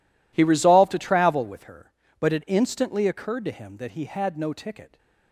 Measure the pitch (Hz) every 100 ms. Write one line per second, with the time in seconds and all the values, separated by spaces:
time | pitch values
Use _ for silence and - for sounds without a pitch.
0 | _ _ _ - 160 156 175 180 190 180
1 | - 180 175 147 110 95 - 82 - _
2 | _ _ 156 156 - 190 247 - 254 202
3 | 202 - - 254 185 113 104 101 123 104
4 | 143 196 196 156 156 147 214 - - _
5 | _ _ _